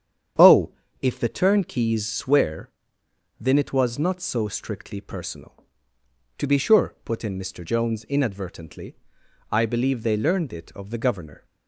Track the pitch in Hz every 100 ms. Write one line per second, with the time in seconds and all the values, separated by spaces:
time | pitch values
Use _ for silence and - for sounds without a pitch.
0 | _ _ _ - 185 127 82 _ _ _
1 | 131 - - - 190 208 - - 113 110
2 | 107 - - 143 85 80 117 _ _ _
3 | _ _ _ _ 113 139 139 135 123 117
4 | 170 180 - 120 107 - - 101 - 101
5 | - 95 - 76 - _ _ _ _ _
6 | _ _ _ - 139 143 - 214 95 _
7 | - 113 107 95 95 - 85 117 117 110
8 | - 143 123 95 92 - 80 - 95 -
9 | - _ _ _ _ 110 113 120 131 123
10 | 113 107 131 190 156 82 - - 101 113
11 | 127 95 78 76 _ _